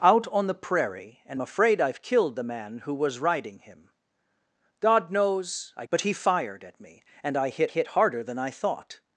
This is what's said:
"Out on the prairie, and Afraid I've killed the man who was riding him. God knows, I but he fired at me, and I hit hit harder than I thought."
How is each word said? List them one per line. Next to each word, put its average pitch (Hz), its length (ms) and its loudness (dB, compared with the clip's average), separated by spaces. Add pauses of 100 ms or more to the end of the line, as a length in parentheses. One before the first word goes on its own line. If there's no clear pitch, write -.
"Out 214 260 6
on 202 180 0
the 185 80 -2
prairie, 110 720 -4
and 135 120 -8
Afraid 196 400 2
I've 135 220 0
killed 190 340 0
the 123 80 -6
man 117 360 -8
who 143 140 -8
was 135 260 -2
riding 127 400 -4
him. 87 300 -20 (920)
God 214 300 4
knows, 190 640 -2
I 120 120 -10
but 165 120 2
he 202 120 0
fired 127 500 0
at - 160 -20
me, 90 240 -20 (180)
and 143 140 -2
I 135 140 0
hit 156 220 0
hit - 220 -2
harder 156 360 2
than 120 160 -6
I 131 120 -4
thought." - 500 -6 (160)